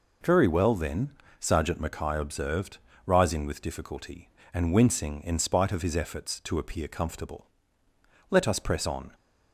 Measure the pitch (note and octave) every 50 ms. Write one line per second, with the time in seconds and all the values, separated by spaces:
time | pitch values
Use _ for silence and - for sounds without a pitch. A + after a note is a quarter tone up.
0 | _ _ _ _ - - F3 F3+ C#3 F2+ D#2 E2+ F#2+ A#2 A#2+ F2 D#2+ C#2+ C#2+ F2+
1 | C3+ C#3+ - - _ - - _ - - F#2+ D#2+ D#2+ E2 E2 - D2+ D2+ - -
2 | D#2+ D2+ D2+ D2+ D2 D2 - - C#2+ C#2 D#2 F#2 G2 - - - _ _ - -
3 | _ - F2+ F2+ F#2 D#2+ E2 D2+ D2 D2 C#2+ - - E2 - - D2 - D2 C#2
4 | - - E2 F2 - _ _ _ - _ - F2+ F2 E2 E2+ G#2+ B2 A#2+ - -
5 | - D2+ D2 D2 - E2+ E2+ E2 - - - F#2 F#2+ G2 G#2+ E2+ F2 E2+ D#2 E2+
6 | D2+ - - D#2 - - - - _ - F2 D#2 D2 - - F2 D2 C#2 - -
7 | F2 D#2+ - - - - - - _ _ _ _ _ _ _ _ _ _ _ _
8 | _ _ _ _ _ _ G3 F#3 - A#2 F#2+ - - - F2 E2 - E2 C#2 C2+
9 | C2+ C#2+ - _ _ _ _ _ _ _